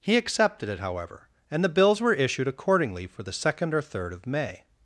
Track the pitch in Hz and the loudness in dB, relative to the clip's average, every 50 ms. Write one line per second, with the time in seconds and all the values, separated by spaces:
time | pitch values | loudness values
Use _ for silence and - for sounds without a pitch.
0 | _ - 220 240 233 - - - 110 - - - 113 104 101 87 98 92 90 90 | _ 2 2 2 2 0 0 2 2 2 2 -2 -6 -6 -4 -4 -4 -4 -4 -4
1 | 85 - - - - _ _ _ _ _ 147 160 185 185 151 190 190 202 214 208 | -6 -8 -12 -20 -20 _ _ _ _ _ -2 0 0 2 4 6 6 6 6 4
2 | 233 240 208 139 135 123 - - 131 135 131 - - 190 190 180 156 113 92 87 | 2 0 2 2 2 0 0 -2 -2 -4 -4 -4 0 2 2 4 2 0 -4 -8
3 | 92 87 _ - 98 95 - - - 156 151 - 180 160 156 151 143 - - 101 | -10 -10 _ -12 -10 -10 -8 -2 0 -2 0 0 -4 -2 -2 -2 -4 -4 -6 -6
4 | 90 87 90 90 - 123 135 151 143 104 - - _ _ _ _ _ | -4 -6 -8 -8 -6 -4 -4 -4 -4 -6 -8 -14 _ _ _ _ _